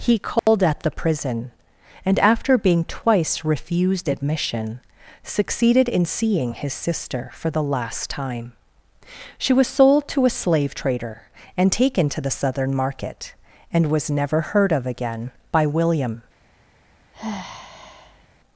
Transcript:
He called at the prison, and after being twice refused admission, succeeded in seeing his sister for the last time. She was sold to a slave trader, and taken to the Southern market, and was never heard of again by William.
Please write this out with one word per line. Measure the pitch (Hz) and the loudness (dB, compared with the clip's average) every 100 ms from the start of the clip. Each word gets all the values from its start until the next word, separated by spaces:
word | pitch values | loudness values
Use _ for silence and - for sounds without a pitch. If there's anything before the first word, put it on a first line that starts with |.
He | - 233 | 2 0
called | - - - 220 | 2 0 2 4
at | 180 151 | 2 2
the | 156 | -4
prison, | - 165 156 135 117 123 _ _ _ - - | -2 -2 0 -2 -4 -6 _ _ _ -20 -6
and | 190 190 | 0 4
after | 208 226 - 254 | 4 4 2 4
being | 190 170 | 4 2
twice | 165 - - 208 160 - | 0 -2 2 2 2 -2
refused | 156 151 - 170 185 190 - | -2 -2 -2 0 0 0 -2
admission, | 139 143 156 - 117 110 120 _ _ - - | -2 -2 -2 -4 -4 -6 -8 _ _ -20 -20
succeeded | - - 202 - 233 240 254 | -6 -4 -4 2 4 4 2
in | 180 | 0
seeing | 170 - 220 190 123 | -2 -2 0 0 -2
his | 117 143 | -4 -8
sister | - - 165 - 123 123 | -4 -4 -6 -6 -8 -8
for | - 165 | -6 -4
the | 156 | -2
last | 143 135 113 - - | -2 -2 -4 -8 -8
time. | - 135 120 120 _ _ _ _ _ - - - - | -6 -6 -6 -10 _ _ _ _ _ -20 -20 -20 -8
She | - | 2
was | 254 262 | 2 2
sold | - 269 294 294 | 6 6 6 2
to | - | 0
a | 254 | 0
slave | - 185 156 143 | 0 0 2 0
trader, | - 139 123 117 107 _ - - | -2 -4 -2 -6 -10 _ -20 -10
and | - 185 | 0 2
taken | - 262 226 147 | 4 2 2 0
to | - | 0
the | 135 | -4
Southern | - 135 127 135 | -2 -2 -2 -2
market, | 135 135 - - - - - - - - | -2 -2 -4 -10 -10 -18 -18 -20 -20 -2
and | 170 156 | 0 2
was | 151 - | 0 0
never | 143 143 160 | -2 0 -2
heard | 156 208 196 | 0 0 2
of | 151 127 | 0 -2
again | 120 120 113 120 - _ | -6 -6 -6 -10 -12 _
by | 160 151 | 0 2
William. | 151 165 165 123 113 - _ _ _ _ _ _ _ _ - 220 196 180 - - - - - - _ _ _ _ | 2 0 0 -2 -6 -14 _ _ _ _ _ _ _ _ -12 -10 -10 -12 -16 -20 -20 -20 -20 -20 _ _ _ _